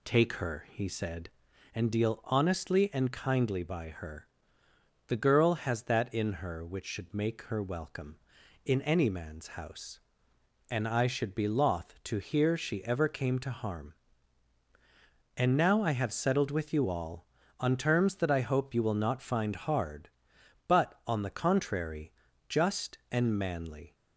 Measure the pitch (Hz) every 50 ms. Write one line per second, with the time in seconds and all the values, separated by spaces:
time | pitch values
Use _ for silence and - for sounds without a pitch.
0 | _ - - 117 117 117 - - 90 82 78 76 - - - - 101 92 - -
1 | 101 85 82 85 85 - _ _ _ _ _ _ - - - 113 117 113 107 113
2 | 113 110 110 - - - 131 135 147 175 185 - - - 185 190 202 196 - 135
3 | 131 127 - - - 139 131 127 123 104 98 92 87 82 92 85 82 80 80 -
4 | - 80 76 73 - _ _ _ _ _ _ _ _ _ _ _ _ _ _ _
5 | _ - 127 110 - 139 139 147 160 170 175 151 - 135 120 110 - - 117 113
6 | 123 123 - 113 110 107 98 87 95 90 82 82 82 85 92 95 - - - -
7 | 90 - - 104 104 110 113 - - - 113 107 101 92 90 85 82 - _ -
8 | 76 76 78 - _ _ _ - - - - _ _ - 131 135 - 147 156 175
9 | 151 110 92 87 80 78 78 82 - - - - 80 78 - - - - - -
10 | _ _ _ _ _ _ _ _ _ _ _ _ _ _ 120 110 107 113 113 117
11 | 123 123 - - 117 98 95 - 104 104 107 123 147 135 92 82 - - - -
12 | _ - 117 101 - - - 147 151 160 170 160 - - - 98 - 117 123 131
13 | 156 151 - - 139 127 127 127 - 135 117 - - 104 87 80 73 76 - _
14 | _ _ _ _ _ _ _ _ _ _ _ _ _ _ _ _ _ _ _ _
15 | - _ _ _ _ _ _ - 127 127 127 143 165 180 202 220 214 170 139 123
16 | 131 110 - - - 139 131 143 143 139 143 156 147 - - 151 127 95 87 85
17 | 82 80 90 85 _ _ _ _ _ _ _ - 127 127 131 127 - 156 156 170
18 | 190 196 190 - 170 - 143 135 120 - 131 135 135 135 - 117 113 110 107 104
19 | 107 110 135 135 - - 123 113 107 107 98 - - - 156 131 90 76 73 73
20 | - - _ _ _ _ _ - - - _ _ _ - 175 180 151 - - _
21 | _ - 117 107 101 98 - - - 170 190 196 - - 107 92 85 80 78 76
22 | 76 - _ _ _ _ _ _ _ _ - 151 165 196 196 - - - - -
23 | _ _ - 123 123 117 107 101 98 92 87 85 82 80 76 76 82 78 _ _
24 | _ _ _